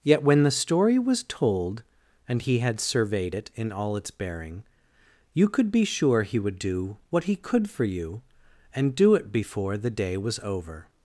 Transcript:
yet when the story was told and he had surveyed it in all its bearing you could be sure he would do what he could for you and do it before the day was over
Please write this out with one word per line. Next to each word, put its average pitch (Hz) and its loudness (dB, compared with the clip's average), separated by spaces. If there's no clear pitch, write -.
yet 147 4
when 143 6
the 143 6
story 196 2
was 247 0
told 101 -2
and 120 -2
he 123 0
had 117 -2
surveyed 101 0
it 104 -8
in 113 -6
all 104 -4
its 98 -8
bearing 85 -8
you 190 4
could 208 0
be 226 2
sure 123 2
he 110 -2
would 98 -4
do 95 -4
what 170 0
he 196 0
could 214 -2
for - -4
you 92 -6
and 135 0
do 208 6
it 135 0
before 101 -2
the 117 -4
day 98 -2
was 107 -4
over 82 -8